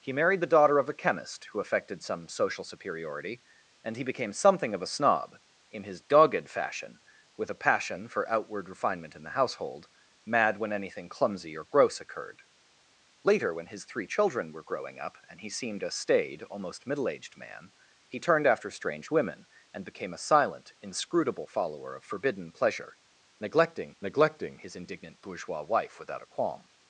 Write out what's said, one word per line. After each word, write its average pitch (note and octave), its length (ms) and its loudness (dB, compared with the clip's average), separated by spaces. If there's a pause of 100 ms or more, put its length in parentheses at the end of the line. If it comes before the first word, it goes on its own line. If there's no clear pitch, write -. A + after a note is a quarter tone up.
He C3 120 -8
married E3+ 280 2
the E3 60 0
daughter D3 320 8
of C#3 100 0
a D3 60 -6
chemist, - 560 -2
who G#2 80 -2
affected G2 420 -2
some E2+ 260 -6
social G2 360 -2
superiority, E2 800 -8 (400)
and A2+ 120 -6
he A2+ 80 -6
became A2 300 -4
something D3+ 400 6
of F#2 80 -4
a F#2 60 -4
snob, A2+ 500 2 (320)
in G#2+ 140 -12
his F#2 180 -10
dogged C#3 480 6
fashion, - 500 -6 (380)
with G#2+ 140 -4
a G2 40 -6
passion G#2+ 520 0
for G#2 200 -4
outward G#2 400 -2
refinement F2+ 480 -4
in D#2 60 -16
the D#2 160 -8
household, D#2 520 -2 (360)
mad A2 320 4
when G#2 160 -2
anything F#2+ 340 -8
clumsy F2 480 -2
or D#2 100 -10
gross - 360 4
occurred. - 400 -12 (840)
Later, C#3+ 300 4
when E2 140 -6
his G2+ 180 -12
three G2 220 -6
children B2 440 0
were D#2 120 -12
growing C2+ 360 -6
up, D2+ 200 -8 (100)
and E2 120 -18
he G#2+ 80 -10
seemed G2+ 340 -6
a - 80 -4
staid, E2 520 2
almost F#2+ 440 -10
middle C3+ 200 -2
aged C#2 300 -8
man, A#1 340 -16 (360)
he B2+ 120 -10
turned D3+ 280 4
after G#2+ 240 2
strange D2+ 400 -6
women, B2 340 0 (260)
and G2 140 -10
became F2+ 300 -10
a - 100 -12
silent, A#2+ 560 2
inscrutable G2+ 640 -2
follower D2+ 500 -4
of - 80 -14
forbidden F#2+ 480 -4
pleasure, - 460 -2 (420)
neglecting G#2+ 600 0
neglecting G2+ 580 0
his - 180 -16
indignant F2 460 -14
bourgeois F2 400 -8
wife D#2+ 380 -2
without D2 240 -10
a - 40 -20
qualm. F2+ 420 -6 (200)